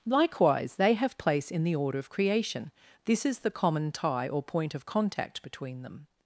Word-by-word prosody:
Likewise 280 +8 +3
they 200 +4 +6
have 265 +2 -1
place 145 -3 0
in 165 -3 -1
the 170 0 +1
order 140 -2 -1
of 135 - -10
creation. 205 +3 0 0.3
This 225 0 +2
is 270 -4 -1
the 220 - -1
common 155 -6 0
tie 125 -3 -2
or 145 +1 -2
point 155 0 -3
of 145 -3 -9
contact 215 -2 -2
between 130 -2 -11
them. 150 +3 -16
165 Hz, 190 wpm, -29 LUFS, 145-215 Hz, 0.3 s, they